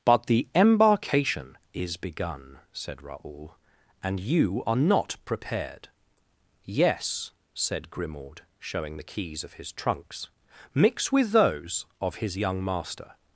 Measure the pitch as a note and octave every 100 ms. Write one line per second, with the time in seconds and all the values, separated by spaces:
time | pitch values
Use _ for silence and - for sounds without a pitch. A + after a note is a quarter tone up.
0 | - A#2+ - A#2 - E3+ G#3+ A3 G#3+ G3+
1 | - D3 C3+ D#2 C2 - _ - F2+ E2+
2 | F#2 D#2 E2+ C#2 C2+ C2+ _ - - C2+
3 | C#2+ C#2 D2+ D2 D#2 _ _ _ _ _
4 | F#2+ F#2+ G2 E3+ G2+ G2+ - A2+ D#3+ F#3
5 | - - - A2+ - G#2+ C#2 C#2 - _
6 | _ _ _ _ _ _ - G#2+ E3+ F2
7 | - - - _ _ - - E2+ D#2+ -
8 | E2 D2 C#2 D#2 _ _ - F2+ D2+ D#2
9 | - - F2 D2+ - - D2 - C3 D#2+
10 | - - - _ _ - - C3+ G3+ -
11 | - C4+ A3+ A3 D3 D2+ E2+ - - _
12 | F#2 - G#2+ F2+ G2+ F#2 F#2+ F2+ E2 -
13 | - - _